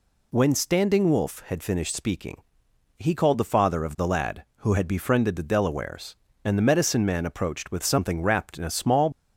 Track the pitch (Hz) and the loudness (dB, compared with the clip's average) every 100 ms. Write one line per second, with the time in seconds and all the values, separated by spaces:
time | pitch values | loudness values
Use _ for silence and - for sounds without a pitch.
0 | _ _ _ 117 139 139 - 175 202 196 | _ _ _ 2 2 2 0 0 2 2
1 | 185 135 73 - - 87 - 90 80 - | 4 2 0 -6 -10 -8 -2 -2 -2 -4
2 | 110 87 - - _ _ _ _ _ _ | -4 -4 -8 -14 _ _ _ _ _ _
3 | 110 175 156 127 113 110 98 85 80 76 | -4 2 2 2 2 4 4 2 -4 -2
4 | 87 90 62 50 - _ 110 95 87 92 | -2 0 -2 -8 -18 _ 0 0 0 -4
5 | - 123 107 85 78 104 95 73 50 50 | 0 2 2 -2 -2 0 0 -2 -8 -10
6 | - - _ _ 104 101 113 165 - 127 | -18 -20 _ _ -2 2 4 2 2 0
7 | 101 87 85 - 90 73 - 87 - 135 | 0 0 -4 -4 -4 -4 -8 -6 -2 -2
8 | 92 82 92 104 - - 82 - - 135 | -2 -2 0 0 -2 -10 -6 -4 0 2
9 | 156 - _ | 0 -4 _